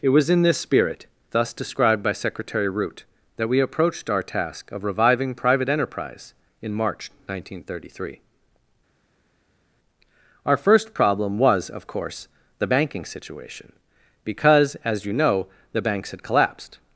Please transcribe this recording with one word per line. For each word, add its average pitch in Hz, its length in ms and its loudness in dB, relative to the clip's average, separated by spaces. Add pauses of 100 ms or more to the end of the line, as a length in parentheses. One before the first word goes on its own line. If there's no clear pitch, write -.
It 139 60 4
was 143 220 4
in 175 100 6
this 170 160 4
spirit 92 480 2 (240)
thus 120 240 0
described 110 500 0
by 107 80 0
Secretary 107 560 -4
Root 98 380 -4 (320)
that 113 100 -2
we 127 120 2
approached 160 500 -2
our 98 140 0
task - 480 -6
of 98 120 -10
reviving 120 520 0
private 131 340 0
enterprise 98 640 -6 (260)
in 107 140 -6
March, 107 380 -4 (180)
nineteen 95 320 -10
thirty 80 300 -10
three. 82 300 -10 (2250)
Our 139 140 2
first - 380 2
problem 101 420 2
was, 107 320 4
of 107 160 -12
course, - 420 -8 (300)
the 104 100 -2
banking 123 380 -2
situation - 680 -16 (520)
because, 147 580 4
as 107 220 -2
you 104 80 -4
know, 113 320 0 (260)
the 110 120 -2
banks 101 280 -4
had - 120 -14
collapsed. - 560 -2 (160)